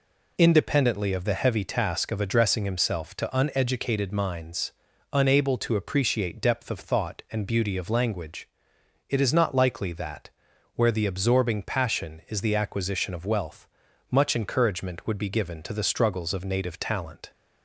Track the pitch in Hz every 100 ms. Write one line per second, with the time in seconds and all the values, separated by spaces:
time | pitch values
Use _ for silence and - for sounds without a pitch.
0 | _ _ _ - 170 156 - 147 123 98
1 | 101 95 92 90 131 110 95 - 101 90
2 | - 101 98 117 110 107 101 92 - 87
3 | 78 - - 131 147 135 123 123 - 107
4 | 98 101 98 85 82 82 - _ _ _
5 | _ 139 135 143 139 127 - 107 - 143
6 | 131 - 92 101 120 117 - 101 - 117
7 | 85 - _ 113 98 113 104 92 90 117
8 | 123 90 78 - - _ _ _ _ _
9 | _ 135 131 160 160 131 131 - 92 82
10 | 78 73 - _ _ _ _ - 120 110
11 | 101 92 101 127 120 107 - 135 127 -
12 | 80 80 - 101 107 104 104 101 90 95
13 | - 87 92 107 78 - _ _ _ _
14 | _ 127 143 120 107 - 117 92 95 87
15 | - 101 101 107 87 82 - 107 - -
16 | 113 92 85 95 95 95 90 - - 104
17 | 82 - - _ _ _